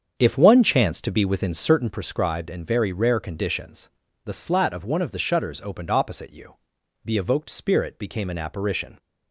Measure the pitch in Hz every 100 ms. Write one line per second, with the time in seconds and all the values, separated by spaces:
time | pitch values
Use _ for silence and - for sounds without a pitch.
0 | _ _ 120 - 175 247 - 139 95 85
1 | - 98 98 95 95 82 - 160 120 -
2 | - - 90 82 80 87 82 117 104 90
3 | 117 117 - 80 92 - - - - _
4 | _ _ - - - 185 151 87 101 160
5 | 147 92 - 170 95 73 104 92 85 113
6 | - - 78 - - _ _ _ _ _
7 | 110 107 92 143 - - - 175 78 _
8 | 101 113 95 85 78 101 101 92 64 -
9 | _ _ _